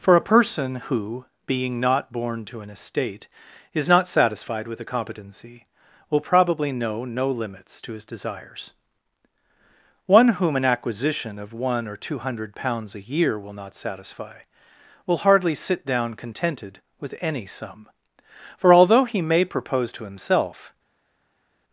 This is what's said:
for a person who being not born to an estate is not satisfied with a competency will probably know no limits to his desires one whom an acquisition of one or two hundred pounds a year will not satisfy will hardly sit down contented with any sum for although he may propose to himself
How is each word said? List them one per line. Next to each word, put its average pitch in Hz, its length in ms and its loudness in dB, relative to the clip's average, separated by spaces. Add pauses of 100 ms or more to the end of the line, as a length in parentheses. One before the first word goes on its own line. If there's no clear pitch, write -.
for 185 140 8
a 170 60 6
person 139 640 2
who 117 400 -4 (200)
being 127 360 -2
not 131 280 2
born 117 360 -4
to 110 160 -10
an 104 80 -12
estate 107 580 -6 (460)
is 160 160 -2
not 180 180 4
satisfied 110 580 0
with 113 140 -8
a 113 60 -8
competency 113 800 -8 (440)
will 147 120 2
probably 165 500 2
know 117 320 -2
no 127 260 -2
limits 110 520 -6
to 117 100 -12
his 107 140 -10
desires - 680 -10 (1300)
one 233 240 8
whom 170 260 -2
an 131 80 0
acquisition 120 760 -4
of 104 140 -12
one 120 340 -4
or 104 120 -10
two 143 220 -8
hundred 110 360 -8
pounds 117 400 -6
a 98 60 -12
year 127 360 -2
will 101 140 -12
not 98 240 -12
satisfy 104 600 -10 (680)
will 175 120 2
hardly 185 360 4
sit - 320 -2
down 120 280 -2
contented 120 680 -6 (220)
with 143 180 -8
any 151 260 -4
sum 101 400 -12 (720)
for 180 160 8
although 185 300 8
he 208 180 -2
may 160 220 2
propose 127 500 -2
to 113 120 -10
himself 98 680 -2 (1000)